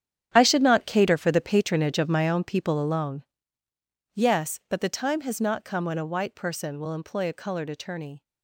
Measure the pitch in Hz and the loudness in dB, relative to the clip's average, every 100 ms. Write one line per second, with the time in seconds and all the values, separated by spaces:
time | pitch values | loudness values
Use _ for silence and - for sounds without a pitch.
0 | _ _ _ 233 247 294 262 226 - 214 | _ _ _ 6 6 6 6 4 4 2
1 | 190 165 175 160 - 208 - 165 151 156 | 4 4 2 0 2 0 2 0 0 0
2 | 160 160 160 175 175 190 175 151 147 160 | 0 2 2 0 -2 -4 -2 -2 -2 -2
3 | 147 139 _ _ _ _ _ _ _ _ | -4 -8 _ _ _ _ _ _ _ _
4 | _ - 240 185 156 - _ 185 190 - | _ 0 2 2 -2 -10 _ -4 -4 -4
5 | 269 311 269 220 220 214 - 185 175 160 | -4 -4 -4 -4 -2 -4 -6 -6 -4 -4
6 | 156 175 208 - 175 165 160 143 151 160 | -4 -4 -6 -6 -8 -6 -8 -6 -6 -8
7 | 160 208 180 - 208 180 156 151 - 170 | -6 -4 -4 -6 -8 -6 -6 -10 -10 -10
8 | 147 143 _ _ | -10 -14 _ _